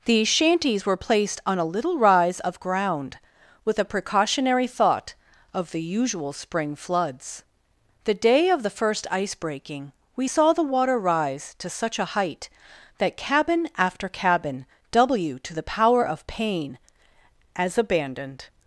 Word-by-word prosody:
These 220 -2 +4
shanties 300 - +4
were 195 -2 +1
placed 210 -1 0
on 190 - 0
a 170 - +1
little 225 - -2
rise 180 - +5
of 180 0 -5
ground, 185 -7 -3 0.5
with 220 0 -1
a 205 - +1
precautionary 220 +7 +1
thought 250 - +1 0.4
of 185 -4 -5
the 165 - -5
usual 180 - -3
spring 150 0 -5
floods. 170 -5 -4 0.6
The 215 - +2
day 250 - +5
of 355 -8 +2
the 205 - -1
first 215 +1 -2
ice 190 +2 -2
breaking 145 -2 -9 0.2
we 260 +1 -2
saw 310 +4 +4
the 340 - 0
water 260 -3 +1
rise 155 - -2
to 180 - -9
such 225 +4 -4
a 200 - -1
height 200 +2 -4 0.5
that - - -1
cabin 320 +3 +1
after 185 +1 0
cabin 160 -9 0 0.3
w 230 - +3
to 170 - -11
the 160 - -5
power 235 +3 +4
of 155 -1 -6
pain 170 - -4 0.8
as 180 +3 -2
abandoned. 140 - -2
195 Hz, 150 wpm, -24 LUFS, 165-235 Hz, 0.8 s, rise